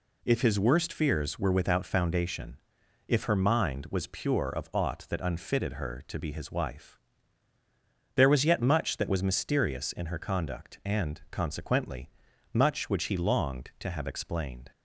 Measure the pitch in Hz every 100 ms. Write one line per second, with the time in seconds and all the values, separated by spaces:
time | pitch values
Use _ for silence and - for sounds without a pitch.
0 | _ _ - 113 120 101 104 165 - -
1 | 151 82 73 - 98 92 90 90 - 95
2 | 87 87 87 - 58 64 _ _ _ _
3 | - 117 - 101 95 117 85 67 69 92
4 | - - 143 113 67 - - 104 80 67
5 | - 85 90 85 - 135 80 64 67 60
6 | - 80 78 73 71 87 73 69 - _
7 | _ _ _ _ _ _ _ _ _ _
8 | _ - 135 143 147 170 123 156 - -
9 | 104 95 95 - - 147 92 65 - -
10 | 82 80 - 95 76 64 - - 98 104
11 | 78 78 - - 85 82 - 131 - 64
12 | 65 _ _ _ _ 110 147 147 - 92
13 | - 90 90 120 73 65 - _ 92 82
14 | 71 - - 82 73 62 64 _